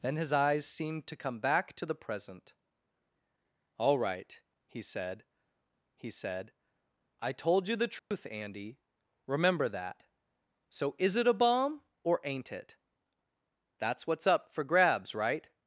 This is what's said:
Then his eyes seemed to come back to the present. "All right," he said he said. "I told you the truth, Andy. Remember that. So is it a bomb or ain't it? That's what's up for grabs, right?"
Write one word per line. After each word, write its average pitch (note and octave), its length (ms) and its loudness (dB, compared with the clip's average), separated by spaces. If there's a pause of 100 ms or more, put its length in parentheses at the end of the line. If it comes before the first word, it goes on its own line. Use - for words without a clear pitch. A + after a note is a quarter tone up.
Then C3+ 140 -2
his D#3 180 -2
eyes D3 320 2
seemed D#3 420 -4
to - 80 -10
come B2 240 -6
back C#3+ 360 0
to - 100 -8
the D3+ 100 -4
present. - 580 -10 (1200)
"All C3+ 200 4
right," F#2+ 440 -4 (260)
he - 140 -10
said F#2+ 420 -6 (720)
he A#2 140 -10
said. F#2+ 420 -8 (680)
"I B2 120 -4
told F3 360 2
you A3+ 80 0
the A3+ 120 0
truth, - 420 -8
Andy. G#2 500 -10 (460)
Remember D#3 420 2
that. F#2 360 -8 (680)
So - 280 -4
is F#3 180 2
it A#3+ 120 4
a A#3 60 6
bomb B3+ 480 2 (200)
or E3+ 220 2
ain't C3+ 280 -6
it? - 240 -12 (1000)
That's A2+ 300 -2
what's D#3+ 200 0
up - 260 2
for D3+ 100 -2
grabs, C#3 500 4
right?" A2+ 360 -2 (160)